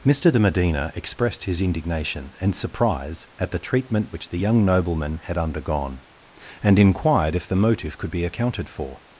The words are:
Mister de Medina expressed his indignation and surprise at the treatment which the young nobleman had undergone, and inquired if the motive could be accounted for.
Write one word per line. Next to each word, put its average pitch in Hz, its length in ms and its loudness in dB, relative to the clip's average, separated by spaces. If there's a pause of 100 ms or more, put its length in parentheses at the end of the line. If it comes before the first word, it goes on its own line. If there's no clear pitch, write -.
Mister 143 280 4
de 127 100 4
Medina 85 560 2
expressed - 480 -4
his 90 180 -2
indignation 80 760 -2
and 95 160 0
surprise 80 720 -2 (100)
at 92 140 -4
the 87 80 -4
treatment 123 540 -2
which - 160 -10
the 90 100 -6
young 107 260 2
nobleman 85 580 2
had 85 160 -6
undergone, 73 640 -4 (600)
and 101 160 6
inquired 98 560 4
if 87 140 -4
the 92 80 -2
motive 104 420 0
could 85 120 -6
be 87 160 -2
accounted 107 420 -4
for. 67 320 -10 (200)